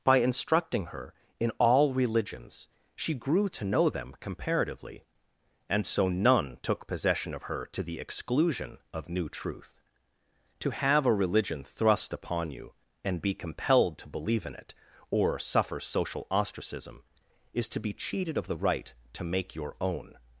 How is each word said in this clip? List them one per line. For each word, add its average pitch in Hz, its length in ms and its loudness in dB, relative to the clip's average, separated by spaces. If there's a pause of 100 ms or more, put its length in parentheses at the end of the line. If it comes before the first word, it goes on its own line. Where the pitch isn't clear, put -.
By 135 140 8
instructing 123 680 2
her 69 260 -10 (260)
in 117 200 2
all 131 340 6
religions 110 720 -2 (280)
she - 180 -2
grew 165 360 0
to - 160 -4
know 131 240 2
them 65 300 -6
comparatively, 82 840 -4 (640)
and 104 160 2
so 95 240 2
none 92 540 2
took - 240 -2
possession 87 460 -2
of 69 100 -8
her 71 280 -6
to 98 120 -4
the 80 160 -6
exclusion 120 760 -2 (160)
of 80 160 -8
new 87 200 -2
truth. - 500 -8 (840)
To 139 100 -2
have 139 340 2
a 123 80 6
religion 95 500 2
thrust - 500 2
upon 85 380 -2
you, 58 220 -12 (300)
and 92 180 -2
be 98 120 2
compelled 90 680 2
to - 100 -14
believe 104 360 -2
in - 100 -8
it - 180 -16 (360)
or 90 280 2
suffer - 420 0
social - 520 -2
ostracism, 76 720 -2 (500)
is 120 160 0
to - 100 -2
be 107 140 -2
cheated 170 440 -4
of 98 100 -4
the 85 100 -2
right 82 360 0 (200)
to - 100 -6
make 90 320 -2
your 73 240 -6
own. 85 360 -2 (240)